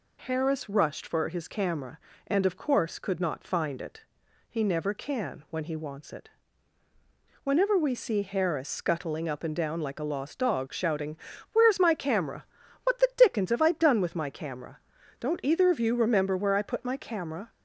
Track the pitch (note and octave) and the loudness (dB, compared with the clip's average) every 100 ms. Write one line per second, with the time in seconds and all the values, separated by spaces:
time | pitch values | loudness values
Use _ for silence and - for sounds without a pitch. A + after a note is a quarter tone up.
0 | _ _ - B3+ C4+ C#4 - G3+ D3+ - | _ _ -4 0 2 0 0 2 2 0
1 | - D#3+ D#3+ E3+ - - F#3+ D#3+ C3 - | -4 -2 -2 -4 -6 -2 -2 -2 -6 -12
2 | - - _ G3+ F#3 - - B3+ E3 - | -20 -20 _ 0 0 -2 0 2 2 -6
3 | - E3+ E3+ - - F3 D3+ C3 D#2+ - | -4 -2 -2 -4 -4 -2 -2 -4 -8 -12
4 | _ _ _ _ _ A3+ G#3+ E3 F3 G#3 | _ _ _ _ _ -2 0 0 -2 -4
5 | - C4 D3+ C3 - D#3+ D#3 D#3+ D3+ C#3 | -4 -4 -4 -8 -8 -6 -4 -6 -6 -10
6 | - A#2 - _ _ _ _ _ _ _ | -12 -14 -14 _ _ _ _ _ _ _
7 | _ _ _ _ - C#4 G4+ G4 D4+ B3 | _ _ _ _ 0 2 4 4 2 -2
8 | - G#3 G3 G3 F#3 D3 C3+ - - E3+ | 0 -2 0 0 0 0 -4 -4 0 0
9 | E3+ D#3 E3 D3+ D#3+ D#3 D#3 E3 D3 C#3 | -2 -4 -2 -4 -4 -2 -2 -2 -4 -4
10 | D3+ C#3+ C3+ - B3+ D3 C3+ - E3+ D3+ | -4 -4 -6 -4 -2 0 -4 -2 -2 0
11 | D3+ D#3 - - - A4 A4+ F#4+ F4 D#4 | -4 -8 -14 -18 -2 4 4 6 2 2
12 | C#4+ G#3+ D3 C#3 - _ - - - B4 | 2 0 0 -8 -14 _ -20 -4 -2 2
13 | C5 - B4 - F#3 A#3 D#4+ D4+ D#4+ A3+ | 0 6 4 6 -2 2 2 4 4 4
14 | F3 E3+ C#3+ - D3 B2+ B2 - _ _ | 0 -2 -6 -6 -10 -10 -12 -18 _ _
15 | - _ B3 F4 C4 D#4+ F4+ C4+ A3+ A#3+ | -20 _ -4 -2 0 2 4 4 0 2
16 | A3+ G#3 F#3+ F#3 G3+ G3 G#3+ - B3 C4+ | 2 2 2 0 2 0 0 -4 -4 -6
17 | - G#3+ E3 D#3+ A3+ _ | -6 -6 -6 -8 -10 _